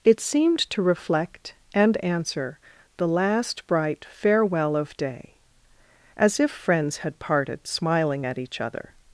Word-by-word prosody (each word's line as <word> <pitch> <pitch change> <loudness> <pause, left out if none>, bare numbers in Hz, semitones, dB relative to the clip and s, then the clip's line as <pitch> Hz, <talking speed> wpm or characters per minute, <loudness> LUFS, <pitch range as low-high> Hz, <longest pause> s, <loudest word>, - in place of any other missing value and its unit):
It 225 0 +7
seemed 325 +3 +3
to 210 - 0
reflect 170 -2 -1 0.2
and 210 +2 +5
answer 160 -6 -3 0.4
the 175 - 0
last 195 +8 0
bright 155 -3 0
farewell 200 -8 +2
of 150 -1 -3
day, 135 -5 -7 0.8
as 210 +2 +4
if 295 0 +3
friends 160 - 0
had 155 -4 -7
parted 145 -3 -2
smiling 155 -5 0
at 125 0 -4
each 125 0 -8
other. - - -7
165 Hz, 140 wpm, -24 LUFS, 150-210 Hz, 0.8 s, It